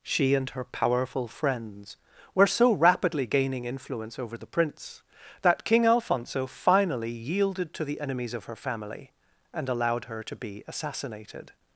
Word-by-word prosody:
She 135 -3 +2
and 135 -2 +1
her 130 - -6
powerful 125 +1 -1
friends 115 -6 -4 0.4
were 195 +1 +7
so 235 +6 +5
rapidly 175 - +4
gaining 130 0 0
influence 120 -3 -7
over 115 -2 -6
the - - -14
prince 450 - -2 0.4
that - - +4
King 230 +1 +5
Alfonso 135 - +2
finally 145 - +2
yielded 180 - -2
to 155 - -4
the 145 +1 -5
enemies 125 -5 -4
of 115 -4 -6
her 115 - -9
family 110 -1 -7 0.4
and - - -4
allowed 120 -2 0
her 110 -2 -8
to - - -8
be 105 -4 -10
assassinated. 105 -1 -7
130 Hz, 155 wpm, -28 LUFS, 115-170 Hz, 0.4 s, were